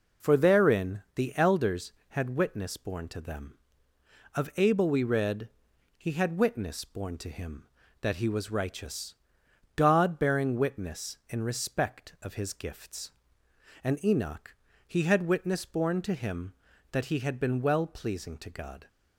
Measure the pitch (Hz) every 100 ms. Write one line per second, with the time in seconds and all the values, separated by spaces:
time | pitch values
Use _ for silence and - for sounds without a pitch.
0 | _ _ - 147 170 196 185 104 92 101
1 | _ - 131 - 170 190 113 87 - _
2 | _ - 127 127 180 104 92 - - 90
3 | 82 90 82 76 69 - _ _ _ _
4 | _ - - - 139 - 202 202 175 139
5 | 120 117 104 107 113 _ _ _ _ _
6 | 170 151 185 170 233 127 90 - - 98
7 | 95 85 90 78 85 71 _ _ _ _
8 | 110 92 110 107 101 107 92 - 73 -
9 | - _ _ _ _ _ _ - 151 160
10 | 180 160 143 139 135 120 139 113 90 80
11 | - - _ 117 117 120 - - 127 -
12 | - - 95 - 98 - 85 - - -
13 | - _ _ _ _ _ - - 131 143
14 | 202 180 82 73 - _ _ _ _ 175
15 | 165 202 170 185 185 185 - 160 165 180
16 | 180 165 113 87 92 _ _ _ _ 131
17 | 127 147 139 123 127 127 139 151 165 -
18 | 117 92 85 78 85 78 71 65 - _
19 | _